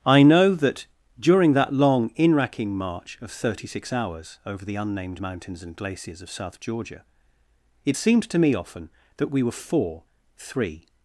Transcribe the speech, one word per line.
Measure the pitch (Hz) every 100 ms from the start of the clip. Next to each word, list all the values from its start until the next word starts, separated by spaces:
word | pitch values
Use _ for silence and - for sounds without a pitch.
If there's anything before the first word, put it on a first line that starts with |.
I | 131 139
know | 143 165 196
that | 180 139 - - _ _ -
during | 135 190 170
that | 139 131
long | 135 143 131 113 -
in | 165
racking | 151 131 - 104
march | 98 92 87 - -
of | 117
thirty | - 123 98 -
six | 104 -
hours | 123 107 80 82 - 104
over | 98
the | 98 104
unnamed | 107 98 90 90
mountains | 95 90 - 87
and | 87
glaciers | 80 98 92 - 82
of | 92
South | - 95 -
Georgia | - 113 107 - _ _ _ _ _ _ _ _ -
it |
seemed | 139 220 233 -
to | 170
me | 156
often | 104 85 - 80 _ _ -
that | 143
we | 139
were | 120
four, | - - 165 92 80 _ _ _ _
three. | - 135 98 80 _ _